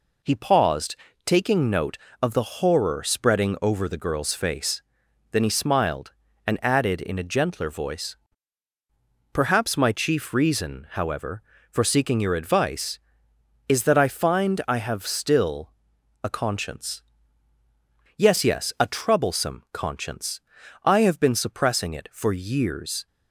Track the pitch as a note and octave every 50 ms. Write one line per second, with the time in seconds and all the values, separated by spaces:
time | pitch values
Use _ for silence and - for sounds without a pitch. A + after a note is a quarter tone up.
0 | _ _ _ _ _ - C#3 - - - G3 E3+ A2 E2+ D2+ D#2 - - - _
1 | - _ _ _ _ - - F3+ G3 - G#3+ F#3 C#3 A#2 G2+ F2 D2+ C#2 - -
2 | - - - _ - B2 A2 B2 A#2 - - - F#3 F3+ F3 D3 G#2 E2+ D2 C#2+
3 | - - - - - B2 G#2+ G2+ G2+ G2 G2 - - G#2+ G#2+ F#2+ G2 E2+ F2+ D#2
4 | - F2 D#2 D2+ D2 - - - - F2 D2 C#2+ - - - - _ _ _ _
5 | _ _ _ _ _ _ - A2 A2+ G#2+ - - - D3 C#3 C3+ A2+ E2+ C#2+ C2+
6 | C2+ - _ _ _ _ _ _ _ A2 G#2+ - - B2 B2+ C#3 B2 G2+ F#2 D#2+
7 | - - F#2+ F#2 F2 F2+ - B2+ D3+ F3 E3+ - F2 D2+ D2+ - D2 C#2 D2+ -
8 | - - - _ _ _ _ _ _ _ _ _ _ _ _ _ _ _ _ _
9 | _ _ _ _ _ _ _ - C3+ B2 F3 G#3+ A#3 - - C#3+ C3 A#2 G#2+ -
10 | - - D#3+ D3+ - - - B2 D3 D#3+ C#3+ - F2+ D2 C2+ C2 C2+ - - F#2+
11 | F2 D#2+ D2+ D2 - C2+ F2+ G#2+ _ _ _ _ _ _ - - A2+ - - C#3+
12 | C3 - B2+ A2+ G#2 F#2+ F2 E2 D#2+ - F3+ G3 C#3+ D2 - - - - - -
13 | _ _ _ _ _ _ _ _ _ _ _ _ _ - C3+ B2 - D3+ D3 C#3+
14 | C#3+ C3 - - - E3 F3 F#3+ G3 G3 F#3+ F#3 - - B2 A#2+ G2+ A#2 A2+ G2+
15 | - - - - - - D3 C#3 G2+ D#2+ D2 C#2+ D#2+ _ _ _ _ _ _ _
16 | _ _ _ _ - G2+ - - A#2+ G#2+ G2+ G2 - - - - - - - -
17 | _ _ _ _ _ _ _ _ _ _ _ _ _ _ _ _ _ _ _ _
18 | _ _ _ - F#3 G#3+ F3+ - - A#2 D#2 C2+ - - - _ A#2+ - - -
19 | - - A3+ F#3+ - F#2+ - - - E2 C2 C2 _ _ - - - E2 C#2+ -
20 | - - C2+ - - - - - _ _ _ - - - - - - E3 F#3+ G#3+
21 | A3+ G3 D#3+ _ D3 C3+ A#2+ - - A#2 _ - C#3 B2+ A#2+ - - E2+ D#2+ C#2+
22 | - - _ - - A2 G2 F2+ F#2 G2+ B2 C#3 B2 F2+ C#2 D2 D2+ - - -
23 | - _ _ _ _ _